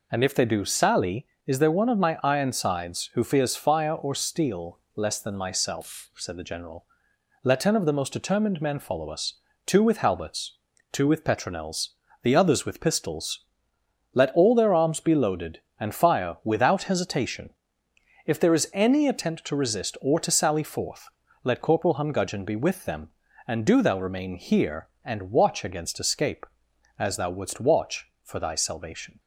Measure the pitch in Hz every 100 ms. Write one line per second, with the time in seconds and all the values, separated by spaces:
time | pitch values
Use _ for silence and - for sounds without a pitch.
0 | _ 113 131 - 117 107 98 - 185 226
1 | 95 104 - _ - 131 156 170 240 220
2 | 170 156 139 143 135 - 104 87 87 87
3 | - - 113 139 123 - - 156 156 160
4 | 143 135 - - 147 90 85 - _ -
5 | 104 - 107 101 92 92 - 82 - -
6 | - - - 87 87 87 85 82 _ _
7 | _ _ _ _ 127 131 196 220 156 147
8 | 135 165 - 202 214 170 151 143 - 85
9 | 76 76 - - _ _ - 185 226 208
10 | 113 87 80 - - _ _ _ _ -
11 | 143 156 - 117 101 85 78 - - _
12 | _ _ 120 143 190 117 - - 165 -
13 | - 78 - - _ _ _ _ _ _
14 | _ 123 131 170 196 233 220 170 160 156
15 | 165 156 107 92 82 80 _ _ 107 -
16 | 170 131 90 82 110 107 127 190 - 180
17 | 180 151 110 - - _ _ _ _ _
18 | _ _ - 151 175 160 - 196 226 294
19 | 294 - 170 160 - 143 127 107 - -
20 | 131 160 - - 160 156 147 - 82 -
21 | - _ _ _ 127 120 - 160 180 147
22 | 151 123 98 101 95 107 156 - - 78
23 | 78 _ _ - - 113 110 262 170 95
24 | 92 92 95 90 - 214 98 78 - _
25 | 139 107 92 127 202 - 101 117 - -
26 | - - 143 82 - _ _ _ _ -
27 | 104 95 90 92 98 - 117 147 - -
28 | - _ - 98 82 80 - 80 80 80
29 | - _